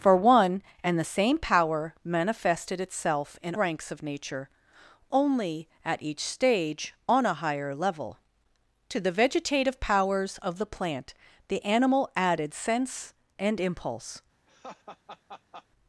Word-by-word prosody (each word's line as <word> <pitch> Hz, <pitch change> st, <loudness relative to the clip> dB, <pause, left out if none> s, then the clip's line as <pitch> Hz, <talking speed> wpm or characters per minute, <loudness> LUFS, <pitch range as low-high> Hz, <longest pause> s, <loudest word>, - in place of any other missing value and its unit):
For 195 Hz, -2 st, +8 dB
one 195 Hz, -2 st, +6 dB, 0.2 s
and 175 Hz, -1 st, +2 dB
the 160 Hz, -1 st, -3 dB
same 225 Hz, +10 st, +3 dB
power 160 Hz, -, +2 dB
manifested 175 Hz, +1 st, -1 dB
itself 160 Hz, -6 st, -3 dB
in 170 Hz, -1 st, -5 dB
ranks 175 Hz, -8 st, -2 dB
of 160 Hz, -, -10 dB
nature, 145 Hz, -2 st, -8 dB, 0.6 s
only 225 Hz, -, +1 dB, 0.2 s
at 165 Hz, -, -2 dB
each 150 Hz, -1 st, -7 dB
stage 170 Hz, -, 0 dB
on 255 Hz, +4 st, +5 dB
a 180 Hz, -, +2 dB
higher 145 Hz, -3 st, -3 dB
level. 190 Hz, +6 st, -4 dB, 0.7 s
To 245 Hz, -, -2 dB
the 185 Hz, 0 st, +1 dB
vegetative 270 Hz, -, +2 dB
powers 195 Hz, -1 st, +1 dB
of 180 Hz, -2 st, -6 dB
the 215 Hz, -, -3 dB
plant 165 Hz, -11 st, -6 dB, 0.3 s
the 195 Hz, -, -2 dB
animal 260 Hz, +6 st, +3 dB
added 170 Hz, -5 st, +1 dB
sense 250 Hz, +3 st, -3 dB, 0.3 s
and 210 Hz, +2 st, 0 dB
Impulse. 180 Hz, -1 st, -5 dB
185 Hz, 125 wpm, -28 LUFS, 160-225 Hz, 0.7 s, For